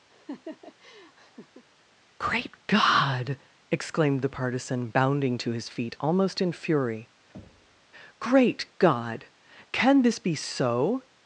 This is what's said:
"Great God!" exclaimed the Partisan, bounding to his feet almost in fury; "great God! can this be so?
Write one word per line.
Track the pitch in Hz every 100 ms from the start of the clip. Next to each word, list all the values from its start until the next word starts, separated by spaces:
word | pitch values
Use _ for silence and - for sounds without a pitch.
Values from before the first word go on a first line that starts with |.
| _ _ - 262 330 - 349 _ - 440 339 _ - - - - _ _ _ _ _ _
"Great | - 233 - - -
God!" | 208 - - 143 131 123 135 _ _ _
exclaimed | 160 - - 151 135
the | 135
Partisan, | - 127 123 - 123 120
bounding | 131 131 143 139 123
to | 120
his | 117 -
feet | - 117 -
almost | 143 185 190 -
in | 180
fury; | - - 151 123 110 113 _ _ - - _ _ _ _ - - _
"great | 226 269 233 - - _
God! | 180 120 117 117 - _ _ - -
can | - 240 277
this | 240 214
be | 190
so? | 156 - - 127 120 156 262 _ _